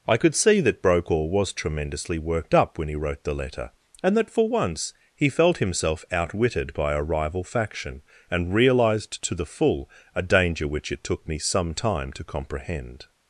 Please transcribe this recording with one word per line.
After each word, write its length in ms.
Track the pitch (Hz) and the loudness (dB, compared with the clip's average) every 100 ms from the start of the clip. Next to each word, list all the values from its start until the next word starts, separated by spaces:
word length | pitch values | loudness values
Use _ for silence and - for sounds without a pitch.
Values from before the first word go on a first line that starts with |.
| - | 2
I 100 | |
could 200 | 117 165 | 4 4
see 260 | - 220 214 | 4 4 6
that 200 | 131 - | 4 4
Brokaw 440 | 95 87 - 82 | 4 4 4 0
was 280 | 78 101 95 | 2 0 0
tremendously 640 | - 85 78 73 71 - 82 | -4 -4 -4 -4 -6 -4 -4
worked 360 | 80 82 - | -2 -2 2
up 240 | 170 95 - | 2 2 -2
when 80 | 76 | -6
he 80 | |
wrote 300 | 76 76 69 | -4 -4 -4
the 100 | - | -4
letter, 380 | 71 67 - 58 _ _ - | -4 -6 -8 -12 _ _ -2
and 160 | 185 214 | 0 2
that 140 | 220 | 0
for 180 | - 220 | 0 0
once 460 | 233 110 78 - _ _ | 0 -2 -4 -10 _ _
he 120 | _ 143 | _ 0
felt 300 | - 170 - | 4 2 2
himself 480 | 101 85 82 80 - | -2 0 -2 -2 -4
outwitted 640 | 87 85 101 117 - 69 | -4 -2 0 0 0 -6
by 200 | - 73 | -2 -2
a 80 | 73 | -2
rival 420 | 76 78 78 90 | 0 -2 -2 -4
faction, 600 | 90 123 104 - 73 67 _ - _ | -4 -4 -4 -6 -12 -14 _ -20 _
and 240 | 90 87 | -2 0
realized 680 | 101 127 127 113 110 - - | 4 4 6 4 0 -6 -10
to 120 | - 87 | -6 -4
the 100 | 82 | -6
full 440 | - 151 76 67 - _ | 0 0 0 -6 -20 _
a 80 | 90 | -8
danger 460 | 90 98 90 80 76 | 2 4 4 0 -4
which 240 | 73 - | -4 -6
it 120 | - | -10
took 220 | - 90 - | -4 -6 -4
me 120 | 76 | -6
some 340 | - 98 85 | -2 -2 -2
time 380 | 78 113 87 67 | -4 -4 -4 -6
to 140 | - - | -10 -8
comprehend. 800 | 73 69 69 - 80 62 62 - _ | -8 -8 -10 -8 -10 -10 -18 -20 _